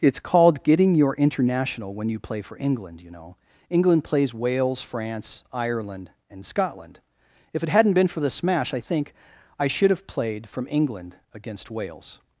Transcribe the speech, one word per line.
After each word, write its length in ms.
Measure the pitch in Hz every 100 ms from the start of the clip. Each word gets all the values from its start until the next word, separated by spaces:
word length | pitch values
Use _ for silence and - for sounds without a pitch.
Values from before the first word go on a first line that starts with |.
"It's 180 | 143 -
called 440 | - 180 170 147
getting 320 | - 147 190
your 200 | 165 139
international 760 | 139 147 139 123 127 131 - 98
when 160 | 101 110
you 100 | 110
play 220 | - 110
for 160 | 98 -
England, 440 | 139 123 92 85
you 100 | 85
know. 240 | 87 82 - _ _ _
England 340 | 175 180 165
plays 300 | 156 147 135
Wales, 480 | 113 123 131 131 131
France, 640 | - 117 113 113 - - _
Ireland, 560 | 123 120 117 101 95 90 _ _
and 160 | 98
Scotland. 540 | 98 - 185 101 85 85 _ _ _ _ _
If 80 | 156
it 60 | 156
hadn't 240 | 208 220
been 140 | 180 185
for 120 | -
the 120 | 143
smash, 420 | - 175 170 123
I 80 | 127
think 320 | - 160 143 _ _ _ _ -
I 80 | 143
should 240 | - 196
have 160 | 185 -
played 420 | - 117 107 113
from 180 | - 123
England 460 | 147 147 101 87 - _
against 360 | 110 113 101 -
Wales." 520 | 110 95 78 - - _ _